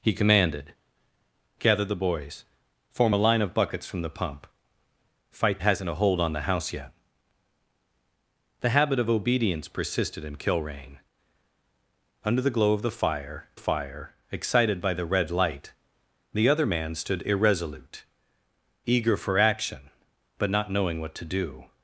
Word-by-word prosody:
He 110 - +3
commanded: 90 -9 +3 0.9
"Gather 105 -3 +4
the 105 +1 -3
boys; 85 -7 -4 0.4
form 115 -3 +2
a 100 - +3
line 110 +1 +4
of 100 - -2
buckets - - -1
from 90 - -6
the 80 - -4
pump; 75 -5 -7 0.8
fight - - 0
hasn't 95 -2 +1
a 85 - -3
hold 95 -1 +2
on 80 -2 0
the 75 0 -4
house - - -1
yet." - - -9 1.7
The 120 - +1
habit 140 +1 +3
of 120 -1 0
obedience 110 -7 +1
persisted - - -4
in 75 -1 -9
Kilrain. 70 -4 -4 1.2
Under 120 +4 +1
the 140 -3 0
glow 105 -2 +4
of 105 - -4
the 120 - 0
fire 75 -5 -4
fire, 75 -1 -5 0.2
excited 115 -6 +2
by 95 0 0
the 90 0 -4
red 90 -2 0
light, 85 -6 -1 0.6
the 110 +3 +3
other 150 +1 +4
man 80 -4 -2
stood 95 +3 -4
irresolute, 100 -7 0 0.8
eager 120 -1 +3
for 95 -1 0
action, 105 -11 +1 0.5
but 100 - 0
not 105 0 0
knowing 95 -5 -1
what 80 0 -8
to - - -8
do. 80 -7 -5
95 Hz, 150 wpm, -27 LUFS, 80-110 Hz, 1.7 s, Gather